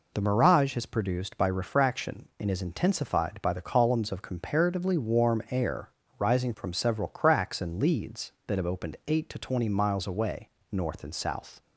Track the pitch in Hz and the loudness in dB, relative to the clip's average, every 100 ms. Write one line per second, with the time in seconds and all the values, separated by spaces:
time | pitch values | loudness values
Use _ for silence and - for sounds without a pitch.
0 | _ - 202 202 151 165 139 127 - 117 | _ 0 2 6 6 6 4 -2 -2 -2
1 | 95 90 95 - 95 92 90 143 135 - | 0 -2 -4 0 0 0 0 2 2 0
2 | - 101 - _ 104 92 90 - 185 - | -8 -10 -16 _ -2 -2 -4 0 0 0
3 | 135 85 82 - 95 87 - 123 120 120 | 0 0 -2 -2 -2 -2 0 4 4 2
4 | 104 90 - 90 - 151 175 175 180 175 | -2 -6 -8 -10 -2 0 0 0 -2 -2
5 | 110 117 117 113 - 131 104 60 - _ | 2 2 4 2 -2 -2 -2 -4 -8 _
6 | _ _ 101 127 123 113 92 85 120 110 | _ _ 2 2 0 -4 -6 -2 -2 0
7 | 90 - 156 135 92 - 87 85 143 139 | -4 2 2 2 0 -4 -6 0 0 0
8 | 80 - - _ - 95 87 92 82 - | -4 -10 -14 _ -4 -2 -2 -4 -6 -8
9 | - 156 156 - - 127 110 98 104 98 | -2 -2 -2 -12 -4 -2 0 2 2 0
10 | 98 92 110 71 - _ _ 95 82 71 | -2 -2 -2 -4 -12 _ _ -2 -2 -4
11 | 73 - - 71 - - _ | -10 -6 -4 -4 -10 -20 _